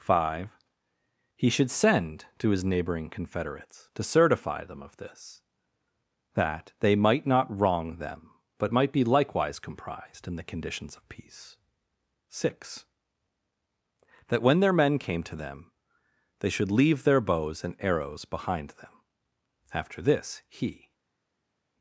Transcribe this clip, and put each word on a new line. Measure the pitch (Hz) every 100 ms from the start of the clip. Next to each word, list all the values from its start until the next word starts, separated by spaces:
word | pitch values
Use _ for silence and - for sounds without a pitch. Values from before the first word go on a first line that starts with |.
Five, | - 87 80 80 107 _ _ _ _ _ _ _ _
He | _ 123
should | - 131
send | - 220 160 80 78 - _
to | 113
his | 98
neighboring | 95 90 87 82 78
confederates, | - - 90 78 69 - - -
to | -
certify | - 160 165 120 - 73
them | - 71
of | 69 _
this, | - - - - _ _ _ _ _ _ _ _ _
that | - 80 78 - _
they | 107
might | 104 107 135 139
not | 127 - 101
wrong | 101 87 82 80
them, | 76 - - _ _ _
but | 104
might | 120 139
be | 143
likewise | 113 139 143 - 76 73
comprised | - 76 - - - - -
in | 85
the |
conditions | - 85 80 - 73
of | - _
peace. | - _ - - - _ _ _ _ _ _ _
Six, | - - - - - _ _ _ _ _ _ _ _ _ _ _ _ _ _ _
That | 117
when | 120 165
their | 196
men | 175 143 143
came | - 85
to | 80
them, | 78 71 69 - _ _ _ _ _ _ _
they | 101
should | - 98
leave | 107 151 143
their | 147 139
bows | 98 85 78 78
and | 87 -
arrows | 98 85 71 76
behind | - 87 - 87 73
them. | - - _ _ _ _ _ _ _ _
After | - - -
this | 101 147 - - _
he. | - 113 - _ _ _ _ _ _ _ _ _ _